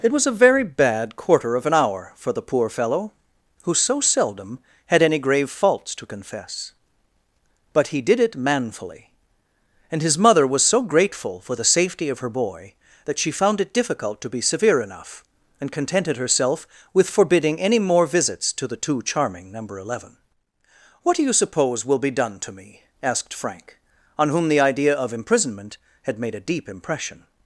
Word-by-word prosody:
It 230 - +2
was 295 -1 +3
a 275 - +1
very 255 +4 +6
bad 125 - 0
quarter 120 +1 +2
of 125 - -4
an 150 - +1
hour 100 - 0
for - - -5
the - - -7
poor 120 -4 -2
fellow, 180 - -3 0.5
who 175 -2 -1
so 255 - +3
seldom 105 - 0 0.3
had 170 -2 +4
any 155 -1 +4
grave 135 -1 0
faults 195 +7 -1
to - - -13
confess; 100 -4 -11 1.0
but - - +3
he 145 - -4
did 135 - +3
it 230 -2 +1
manfully, 130 -5 -5 0.8
and 160 - -3
his 160 0 +2
mother 225 -9 +6
was 135 0 +3
so 235 +4 +5
grateful 165 - 0
for 125 - -7
the 115 -2 0
safety 170 -2 +3
of 130 -3 -5
her 125 -1 -6
boy 100 -5 -6 0.3
that - - -5
she 160 - 0
found 200 +7 +1
it 195 -1 -3
difficult 170 - -3
to - - -8
be 125 - -7
severe - - +3
enough, - - -14 0.3
and 140 - -8
contented 155 +2 -2
herself 125 +4 +1 0.3
with 190 0 +4
forbidding 170 -6 +2
any 210 +5 +2
more 175 -4 +3
visits 175 0 0
to 130 - -6
the 120 -2 -9
too 145 -6 -3
charming 95 -3 -4
number 105 -3 -12
eleven. 120 +6 -10 0.8
"What 355 0 +1
do 320 - +1
you 260 -4 0
suppose 130 - +1
will 140 0 +2
be 140 +1 -2
done 115 -5 -3
to - - -8
me?" 95 +2 -23 0.2
asked - - -3
Frank, - - -11 0.4
on 150 0 +3
whom 165 +1 0
the 150 -1 +4
idea 140 +1 +3
of 130 -4 -3
imprisonment 115 - -2 0.2
had 105 - -6
made 115 -2 -6
a 105 - -14
deep 160 -8 -5
impression. 95 -3 -8
140 Hz, 185 wpm, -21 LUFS, 115-180 Hz, 1.0 s, very